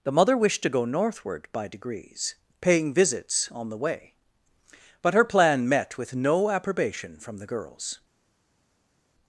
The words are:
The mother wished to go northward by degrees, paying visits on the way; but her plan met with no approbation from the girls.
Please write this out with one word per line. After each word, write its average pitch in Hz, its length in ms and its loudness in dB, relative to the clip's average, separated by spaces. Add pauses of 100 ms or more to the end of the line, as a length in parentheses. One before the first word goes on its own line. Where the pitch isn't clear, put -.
The 139 80 -2
mother 196 240 6
wished 214 280 0
to 170 60 0
go 123 160 2
northward 123 640 -4
by 107 160 -6
degrees, - 680 -10 (260)
paying 165 340 2
visits - 580 0
on 117 180 -8
the 107 80 -8
way; 139 380 -8 (880)
but 175 100 2
her 208 120 6
plan 147 440 4
met 131 300 0
with 127 160 -10
no 156 340 2
approbation 175 720 -4
from 110 180 -14
the 101 80 -12
girls. 101 540 -10 (1300)